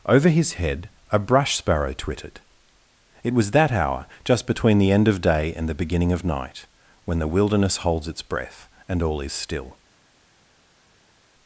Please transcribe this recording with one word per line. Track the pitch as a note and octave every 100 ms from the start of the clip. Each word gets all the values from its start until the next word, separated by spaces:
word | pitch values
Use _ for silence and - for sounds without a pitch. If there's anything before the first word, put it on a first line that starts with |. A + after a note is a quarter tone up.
Over | - B2 E3+
his | D#3+ D#3
head | - E2 C#2 - _ _
a | G#2+
brush | G2 B2+ C#3+
sparrow | - - D#2 C#2+
twittered. | C2+ - C#2 - - _ _ _ _ _ _ _ _
It | A#2+
was | A#2+ G2+
that | C#3 D#3
hour, | G#2+ D2 C2 - -
just | - B2 -
between | A2 A2+ G#2
the | F#2+
end | G2 G#2+
of | F#2+
day | F2+ D#2 D#2+
and | D#2+ D#2+
the |
beginning | D#2 E2 F2 F2
of | F2
night, | F2 C#2 B1+ - - _ _ _
when | - E2
the | D#2
wilderness | F2+ G#2 G#2 G2 -
holds | F2 E2 D#2
its | D#2+
breath | - C2 B1+ - - _ -
and | F2+
all | E2 D2+
is | C#2+
still. | - - D#2 B1+ - _ _ _ _ _ _ _ _ _ _ _ _ _ _ _ _